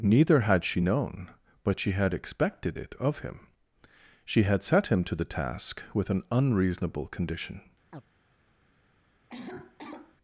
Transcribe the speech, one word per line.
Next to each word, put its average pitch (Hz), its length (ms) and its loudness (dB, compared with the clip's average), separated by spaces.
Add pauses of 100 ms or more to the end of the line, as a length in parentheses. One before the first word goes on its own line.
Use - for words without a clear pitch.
Neither 127 380 6
had 101 240 4
she - 160 -2
known, 92 500 0 (340)
but 98 160 0
she 98 140 -2
had 95 200 0
expected - 640 -4
it - 220 -12
of 143 220 -2
him, - 260 -12 (760)
she - 180 4
had 98 200 2
set 196 260 2
him 92 160 2
to - 100 -4
the 82 120 -4
task - 560 -6 (100)
with 101 160 -2
an 95 140 0 (100)
unreasonable 92 760 0
condition. - 640 -8 (2500)